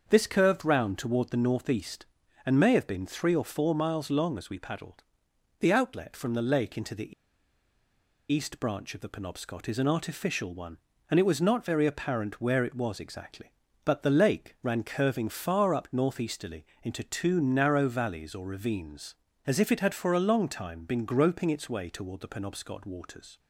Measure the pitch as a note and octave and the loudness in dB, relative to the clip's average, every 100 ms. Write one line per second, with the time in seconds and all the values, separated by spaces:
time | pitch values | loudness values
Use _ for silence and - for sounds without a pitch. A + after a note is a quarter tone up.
0 | _ G#3+ - G3+ F#3+ F#3 D#3 C#3+ A2 G2 | _ 4 6 4 4 4 4 4 4 -2
1 | A#2 B2 A#2 A#2+ A#2+ B2 - A#2 - - | 0 0 0 2 2 2 0 -2 -2 -14
2 | - _ _ _ - C3+ G#3 A3+ - F#2 | -18 _ _ _ 2 6 6 4 2 -6
3 | F#2 - E3+ E3+ A#2+ - D#3 D#3 D#3+ D#3+ | -6 -2 2 2 0 -2 0 2 0 -2
4 | C#3 C#3+ E3+ A2 - F#2+ - G#2+ - - | 0 0 0 -4 -8 -12 -10 -10 -12 -20
5 | _ _ _ _ _ _ E3+ A3 C4 G2+ | _ _ _ _ _ _ 2 4 0 -6
6 | D#2+ - B2 A#2 A#2 C#3+ G#2+ - G#2+ G#2 | -12 -6 -2 -2 0 0 0 -6 -8 -10
7 | - - _ _ _ _ _ _ _ _ | -12 -14 _ _ _ _ _ _ _ _
8 | _ _ - D3 - - B2 G2 - G#2 | _ _ -2 -2 -2 -4 -4 -4 -8 -12
9 | G2+ - F#2 - - F2 - A2+ C3+ E3 | -12 -8 -10 -10 -12 -8 -4 0 2 0
10 | - - F#3+ - F#2+ F2+ F2 E2 _ _ | -4 -6 -4 -4 -6 -8 -12 -14 _ _
11 | _ E3 G3 C#3 F3+ A#3+ - D#3 D3+ D3 | _ 4 4 4 2 2 0 2 0 0
12 | - A#2+ G#2 - A#2+ C3 A#2+ B2 A#2+ G2 | -4 -2 -4 -4 0 2 0 -2 -6 -6
13 | E2+ - - - - _ _ _ - C#3+ | -12 -14 -14 -18 -20 _ _ _ 0 2
14 | C#3+ C#3+ G#3 G#2+ - _ C3 A#2 A2 - | 4 6 4 2 -6 _ -2 -2 -2 0
15 | C#3 B2+ A2 - - F#3+ G3 C#3+ - B2 | 0 0 -4 -4 -2 2 2 0 -2 0
16 | C3+ - A2+ - F#2 D#2+ _ _ A#2+ - | 0 0 -6 -6 -10 -12 _ _ -8 -6
17 | - - E3+ F3+ C3+ C3 C#3 C#3+ C#3 A#2+ | -8 -2 2 2 2 4 4 4 2 0
18 | A#2 E2 D#2 G2 F#2 G2 A#2 G#2 D#2 D2+ | -4 -4 -10 -10 -8 -4 -2 -2 -6 -14
19 | - - _ _ - C3+ G#3+ A#3+ G3 - | -16 -18 _ _ -2 2 2 2 0 0
20 | F#3 F3 F#3+ A3+ E3+ - F2+ E2 E2 B2 | 0 2 4 2 2 -4 -8 -10 -4 -2
21 | A2 A#2+ E3 E3+ E3+ D3 - A2+ F2 - | 0 4 4 4 -2 -2 -4 -6 -6 -8
22 | F#2+ F#2+ A2 G#2+ G2 - - G2 G2+ F2+ | -10 -10 -10 -8 -8 -8 -12 -12 -10 -12
23 | E2 - - - | -12 -18 -20 -20